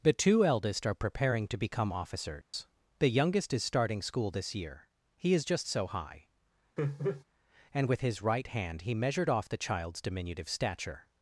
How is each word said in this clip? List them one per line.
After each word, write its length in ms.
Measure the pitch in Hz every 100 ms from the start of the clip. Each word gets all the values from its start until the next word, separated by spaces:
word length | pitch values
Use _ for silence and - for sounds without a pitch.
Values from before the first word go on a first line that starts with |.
"The 100 | 156
two 300 | 151 190 226
eldest 440 | 185 117 107 - 110
are 80 |
preparing 520 | 101 107 - 135 117 104
to 80 | 101
become 360 | 107 - 107
officers. 720 | 90 90 - - 73 _ - - _ _ _
The 120 | 139
youngest 440 | 117 160 196 -
is 100 | 127
starting 380 | - 131 113 104
school 300 | - 131 104
this 240 | 92 -
year.... 320 | 104 80 65 _ _ _
He 200 | _ 175
is 100 | 180
just 220 | - 175 -
so 180 | 117
high." 420 | 92 98 73 73 _ _ _ _ _ - 143 - 147 143 _ _ _ _ -
And 160 | 143 127
with 120 | 123
his 220 | 127 107
right 240 | 107 117 -
hand 360 | 120 90 82
he 120 | 92
measured 340 | 110 127 160 165
off 200 | 117 -
the 80 | 110
child's 460 | - 92 85 85
diminutive 460 | - 92 87 82 80
stature. 580 | - 113 85 - - _ _